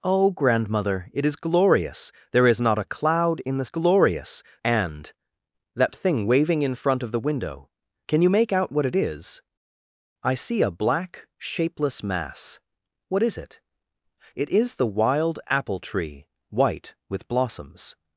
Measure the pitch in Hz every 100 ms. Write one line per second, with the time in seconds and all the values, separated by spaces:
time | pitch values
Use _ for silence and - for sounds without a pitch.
0 | 180 190 196 180 131 113 104 107 101 95
1 | 90 - 147 147 165 175 196 123 76 -
2 | - _ _ 123 123 110 120 107 98 -
3 | 151 165 170 160 135 135 127 165 170 190
4 | 139 78 - - - _ 120 117 87 76
5 | 78 _ _ _ _ _ _ - 127 -
6 | 190 135 101 127 151 160 139 127 143 127
7 | 120 113 131 143 87 69 - _ _ _
8 | - 156 180 202 226 185 190 147 135 180
9 | 117 76 - - _ _ _ _ _ _
10 | _ _ 127 127 - 233 117 87 107 151
11 | 180 - - _ - - 165 - 143 -
12 | 101 92 71 - - - _ _ _ _
13 | _ 190 226 - 71 - _ _ _ _
14 | _ _ _ - 147 196 240 - 117 101
15 | 113 147 165 156 - 139 135 92 - 101
16 | 80 71 _ _ _ 107 131 78 - _
17 | _ 95 - 123 123 - 69 - - -
18 | _